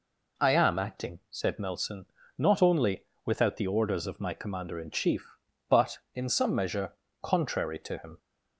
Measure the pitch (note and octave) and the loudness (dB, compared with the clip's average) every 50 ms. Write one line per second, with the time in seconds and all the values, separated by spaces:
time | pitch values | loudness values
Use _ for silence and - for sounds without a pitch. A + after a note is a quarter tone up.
0 | _ _ _ _ _ _ _ _ D3 C3+ C#3 E3 E3 G#2+ F2 F#2 G2 G#2 - - | _ _ _ _ _ _ _ _ 2 4 4 4 4 4 2 0 -4 -4 -6 -8
1 | - A2 F2 F2 _ _ - - - G#2 - - G2+ F#2+ F2+ - - - G#2+ F#2+ | -8 -8 -8 -12 _ _ -8 -2 -2 -2 -2 -2 -4 -4 -4 -4 -6 -8 -8 -12
2 | F#2 _ _ _ - - _ - C3 F3 G3+ - F3+ F3+ F3 D#3 B2 G#2 F#2+ - | -12 _ _ _ -20 -18 _ 0 2 2 4 6 6 4 6 4 2 2 0 -2
3 | _ _ _ _ _ - A2 - A#2+ G#2 - - G2 F#2+ G2 A2 A2+ G2 G2+ G2+ | _ _ _ _ _ -2 2 2 2 2 2 0 -2 0 2 0 2 0 0 -2
4 | F#2+ G2+ F2+ - G#2 F#2 E2+ _ - G#2 G2 F#2 F2+ F2 F2+ E2 D#2+ D#2+ - - | -2 -6 -8 -6 -6 -6 -6 _ -8 -8 -6 -6 -6 -6 -8 -8 -8 -8 -8 -2
5 | - F3+ B2 F#2 - - - _ _ _ _ _ _ _ C3 A#2 A#2 - - - | 0 0 -2 -2 -6 -12 -20 _ _ _ _ _ _ _ 4 4 4 2 -6 -16
6 | _ _ _ B2+ B2+ B2+ - - B3+ B3 D#3+ A2 G2 F#2 - G2+ G2 G2+ _ _ | _ _ _ -6 -4 -4 0 0 0 0 2 0 0 0 -2 -4 -4 -4 _ _
7 | _ _ _ _ - - - F3 D#3 - - - E2+ D#2+ D#2+ D#2 _ - - - | _ _ _ _ -2 0 0 0 0 -2 -2 -4 -2 -4 -6 -8 _ -8 -10 -10
8 | - E2 - - _ _ _ _ _ _ _ | -10 -14 -16 -18 _ _ _ _ _ _ _